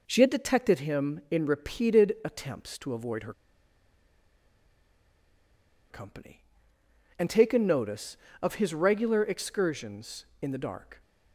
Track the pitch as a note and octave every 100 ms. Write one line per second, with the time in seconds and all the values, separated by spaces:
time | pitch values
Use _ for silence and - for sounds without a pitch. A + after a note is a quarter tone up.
0 | - - C4 C#4 - B3+ - C#3+ D3 C#3+
1 | C#3+ D3+ - E3 D3 C#3+ - - A#3 A3
2 | G#3 - - - C#3 F2+ - - C#3 A#2
3 | A#2+ A2 G#2+ - _ _ _ _ _ _
4 | _ _ _ _ _ _ _ _ _ _
5 | _ _ _ _ _ _ _ _ _ -
6 | G2+ - - - _ _ _ _ _ _
7 | _ - E3+ A3 A3+ B3 G3+ D3 G#2 G#2
8 | - - - - F3+ - G3 D#3 F#3 G#3
9 | A3+ G#3+ G#3+ F3+ - - F3+ C#3 A2 G2+
10 | A2 - - - C#3+ C3 B2+ F#2+ - -
11 | _ _ _